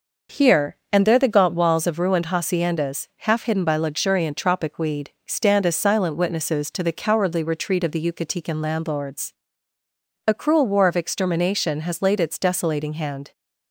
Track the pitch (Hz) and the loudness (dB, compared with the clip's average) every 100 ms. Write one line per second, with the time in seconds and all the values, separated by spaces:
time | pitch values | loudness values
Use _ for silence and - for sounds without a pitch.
0 | _ _ _ - 277 160 147 - _ 202 | _ _ _ 2 6 6 2 -8 _ 4
1 | 202 247 247 202 180 170 170 165 170 160 | 6 4 6 4 4 4 2 2 0 0
2 | 180 180 165 180 170 170 170 165 139 143 | 0 0 0 -4 -2 -2 0 0 -2 -4
3 | - _ - 226 - 196 165 156 156 151 | -12 _ -2 -2 0 0 0 0 0 -2
4 | 196 190 160 143 185 180 156 - 160 147 | 0 0 0 -2 -2 -2 -4 -4 -4 -4
5 | 143 _ - - 202 202 185 170 202 214 | -8 _ -10 0 2 4 2 0 0 2
6 | 180 151 175 160 - 147 147 - 170 - | 0 0 -2 -2 -2 -2 -2 -4 -4 -4
7 | - 220 190 165 160 160 - 185 165 160 | -2 0 0 -2 -2 -4 -2 -2 0 -2
8 | 165 - 165 170 165 156 156 160 160 147 | -4 -4 -6 -6 -4 -4 -2 -4 -4 -4
9 | 143 - - _ _ _ _ _ _ _ | -6 -10 -12 _ _ _ _ _ _ _
10 | _ _ - 214 - 320 240 202 185 170 | _ _ -4 -2 2 2 2 2 2 2
11 | 165 - 185 170 180 202 - 151 160 170 | -4 -4 -2 0 0 0 -2 -4 -4 -2
12 | 196 196 160 - 185 180 170 151 147 151 | 0 0 -2 -2 -2 0 -2 -2 -4 -6
13 | 151 139 139 _ _ _ _ | -6 -6 -12 _ _ _ _